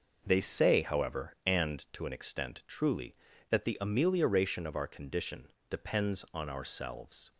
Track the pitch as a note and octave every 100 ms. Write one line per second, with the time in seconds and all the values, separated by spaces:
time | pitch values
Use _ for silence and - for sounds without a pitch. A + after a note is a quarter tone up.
0 | _ _ - F#2+ - - E3+ A#2 D#2 D2
1 | C2+ C2+ - - - F#2 D#2+ C#2+ - -
2 | D2+ B1+ - - C2 - - - D3+ F2+
3 | A#1+ - - - _ A2 - - G#2 G#2+
4 | F3 F#3 C#3+ F#2+ F#2+ - E2 D2+ C#2+ -
5 | C#2+ E2+ - B1 - _ _ - - G#2+
6 | G2+ F#2+ - D#2+ D2 C#2 - - B1+ A#1+
7 | A#1 - -